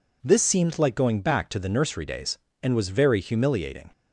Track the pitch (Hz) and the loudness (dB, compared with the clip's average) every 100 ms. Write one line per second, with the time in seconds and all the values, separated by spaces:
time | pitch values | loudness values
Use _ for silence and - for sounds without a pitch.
0 | _ _ 123 233 - 190 170 160 147 113 | _ _ 4 4 4 2 0 2 0 2
1 | 127 110 95 135 - 101 92 110 151 - | 0 2 0 -2 -2 -6 -2 0 -2 -4
2 | 71 62 71 - _ _ 131 120 92 95 | -8 -8 -8 -10 _ _ -2 0 0 2
3 | 143 107 - 113 135 120 71 67 - _ | 4 2 0 0 0 0 -4 -10 -18 _
4 | _ | _